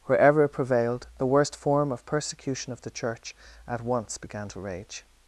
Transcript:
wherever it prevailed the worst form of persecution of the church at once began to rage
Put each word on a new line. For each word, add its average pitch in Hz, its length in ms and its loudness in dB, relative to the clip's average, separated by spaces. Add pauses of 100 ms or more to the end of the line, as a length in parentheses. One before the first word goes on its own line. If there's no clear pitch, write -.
wherever 147 380 6
it 143 60 4
prevailed 123 580 0 (100)
the 135 80 -2
worst 139 300 2
form 143 360 0
of 120 140 -8
persecution - 680 -6
of - 80 -12
the - 80 -10
church - 460 -8 (320)
at 120 140 -6
once 117 360 -4
began 104 320 -10
to 92 120 -10
rage 95 440 -10 (220)